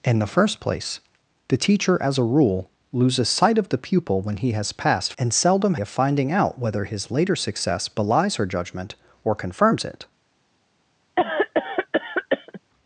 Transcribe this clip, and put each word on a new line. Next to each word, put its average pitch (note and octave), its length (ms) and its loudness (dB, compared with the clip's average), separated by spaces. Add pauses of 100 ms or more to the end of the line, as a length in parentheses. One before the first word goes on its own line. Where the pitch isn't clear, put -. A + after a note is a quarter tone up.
In A#2 160 4
the G#2 80 0
first G#3 320 0
place, - 400 -4 (500)
the C3+ 80 2
teacher F#3+ 440 2
as C3+ 160 0
a C3 60 2
rule A2+ 460 2 (220)
loses B2+ 380 2
sight - 280 4
of G#3 120 -2
the - 80 0
pupil E3 440 0
when G#2 160 -4
he B2+ 160 -2
has G#2+ 180 -4
passed - 460 0
and A#2+ 160 0
seldom G3 460 2
of G2 80 -2
finding C#3 440 0
out D#3+ 280 0
whether A2 240 -2
his G2+ 260 -6
later E3 260 2
success - 520 -4
belies C3 480 0
her G#2+ 100 0
judgment F#2 500 -6 (280)
or A2 100 2
confirms F#3+ 500 0
it. - 220 -12 (2750)